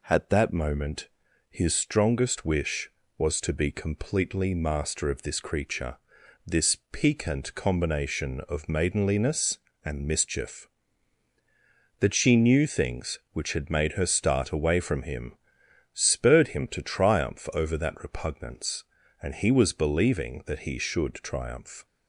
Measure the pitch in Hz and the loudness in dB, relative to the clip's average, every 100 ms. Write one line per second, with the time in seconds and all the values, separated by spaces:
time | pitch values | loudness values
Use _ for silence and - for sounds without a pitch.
0 | - 80 - 98 110 87 76 73 71 78 | 2 0 4 2 4 0 -2 -2 -4 -6
1 | - _ _ _ _ - 85 - - 110 | -12 _ _ _ _ -2 0 0 0 2
2 | 107 120 123 - 80 76 67 - - _ | 2 2 0 -2 0 0 -2 -6 -10 _
3 | _ _ 78 - - 73 73 - 80 73 | _ _ 0 0 -4 -2 -2 -2 -6 -6
4 | - 98 87 98 95 90 80 76 71 - | -2 0 0 0 -2 0 0 -2 -4 -4
5 | 73 69 73 - - 76 69 - 64 - | -4 -2 -6 -8 -4 -6 -4 -6 -8 -12
6 | _ _ - _ - - - - _ - | _ _ -20 _ -2 0 2 -2 _ 0
7 | 151 139 - 69 - - 101 90 85 76 | 0 0 -4 -6 -6 -4 0 0 0 0
8 | 71 - 69 65 - 78 - 78 90 104 | -2 -4 -6 -6 -6 -8 -2 0 0 2
9 | 98 101 120 156 - - _ _ 78 73 | 2 2 0 0 -4 -6 _ _ -8 -6
10 | 71 78 - - 60 - - _ _ _ | -2 0 -2 -4 -8 -12 -20 _ _ _
11 | _ _ _ _ _ _ _ _ _ _ | _ _ _ _ _ _ _ _ _ _
12 | 107 - 127 120 117 135 147 - 62 62 | 0 4 6 6 8 6 4 0 -2 -4
13 | - - _ 80 76 82 69 78 78 - | -10 -12 _ -6 -4 -4 -2 0 0 0
14 | 90 - 87 67 65 80 80 87 - 71 | 0 2 2 0 0 0 2 2 0 -4
15 | 65 64 60 - _ _ _ _ _ - | -4 -8 -8 -16 _ _ _ _ _ -2
16 | - - 117 160 147 73 65 - - - | 0 4 6 6 4 -2 -4 -6 -8 2
17 | 95 101 65 - - 85 78 80 80 - | 4 4 0 -6 -6 -2 -2 -2 -4 -6
18 | - - 82 73 58 60 - - - _ | -12 -6 -6 -6 -12 -10 -8 -10 -12 _
19 | _ _ 76 - 104 131 98 - 76 76 | _ _ -10 0 4 6 4 4 0 2
20 | 117 104 60 71 - 73 - 64 - 87 | 2 0 -4 -8 -8 -8 -6 -6 -4 -2
21 | 69 - - 69 60 60 - - - _ | -2 -4 -8 -6 -6 -10 -14 -20 -20 _